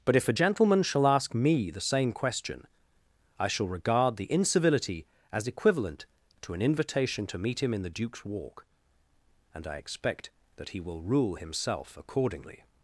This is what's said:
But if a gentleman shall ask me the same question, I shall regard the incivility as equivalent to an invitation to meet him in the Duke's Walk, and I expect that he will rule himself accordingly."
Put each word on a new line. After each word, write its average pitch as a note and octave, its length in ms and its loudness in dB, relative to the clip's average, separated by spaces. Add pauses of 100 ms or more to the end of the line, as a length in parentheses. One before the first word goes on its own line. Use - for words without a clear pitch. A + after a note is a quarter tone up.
But B2+ 120 4
if - 120 6
a B2+ 60 2
gentleman G3 520 4
shall C#3 240 2
ask C#3 280 4
me A#2+ 360 4
the F#2 100 -8
same C3+ 320 0
question, - 520 -4 (720)
I G2 100 0
shall G2+ 200 -2
regard A#2 480 2
the G2 160 -6
incivility D#3 760 2 (260)
as A2 160 -4
equivalent B2+ 580 0 (360)
to - 120 -10
an F2 80 -4
invitation C3+ 640 0
to - 100 -10
meet A#2 240 -4
him B2 120 -2
in G2 100 -4
the F2+ 60 -6
Duke's A2 340 -8
Walk, G2+ 420 -10 (880)
and D2+ 140 -10
I D2 100 -6
expect - 540 -6 (280)
that - 120 -12
he F#2+ 120 -8
will E2 200 -8
rule G#2+ 340 0
himself E2 640 -6
accordingly." - 680 -4 (180)